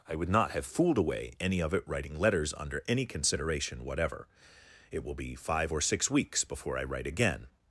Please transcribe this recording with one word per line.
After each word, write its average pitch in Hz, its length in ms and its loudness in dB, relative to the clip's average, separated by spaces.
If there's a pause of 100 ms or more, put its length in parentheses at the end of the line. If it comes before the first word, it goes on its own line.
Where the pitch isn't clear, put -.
I 80 80 -4
would 78 140 -2
not 107 220 4
have 71 140 -2
fooled 165 320 4
away 64 420 0
any 92 200 2
of 80 140 0
it - 140 -2
writing 73 320 -6
letters 87 360 2
under 69 320 -6
any 127 180 2
consideration 73 800 -2
whatever. 73 420 -2 (640)
It 78 120 -4
will 71 120 -6
be 64 200 -8
five 80 360 0
or 76 100 0
six - 300 2
weeks - 320 2
before - 340 -4
I 65 60 -2
write 65 240 -4
again. 73 400 0 (240)